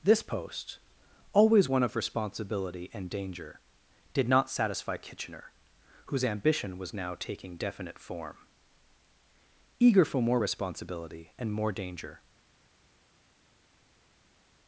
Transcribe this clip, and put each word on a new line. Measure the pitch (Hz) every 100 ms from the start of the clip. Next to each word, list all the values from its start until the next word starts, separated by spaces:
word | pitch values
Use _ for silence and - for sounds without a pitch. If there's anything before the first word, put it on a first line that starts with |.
This | 170 -
post, | - 104 85 - - - - - - - -
always | 196 220 220 139
one | 131
of | 123 117
responsibility | - 113 107 - 101 104 95 90 87
and | 107 90
danger, | 101 95 87 76 - _ _ _ _ _
did | - 120
not | 131 131
satisfy | - 107 98 - 90
Kitchener, | - - - 82 - _ _ _ _ -
whose | - 139
ambition | 117 104 151 151 98 92
was | 92
now | 101 90 87
taking | - 101 92 85
definite | 101 - 90 -
form. | - 87 78 - - _ _ _ _ _ _ _ _ _ _ _ _ _
Eager | 240 196
for | 160 135
more | 117 123
responsibility | 104 - 95 87 90 87 82 82 82 -
and | 113
more | 107 107
danger | 101 92 90 76 78 _ _ _ _ _ _ _ _ _ _ _ _ _ _ _ _ _ _ _ _ _ _ _ _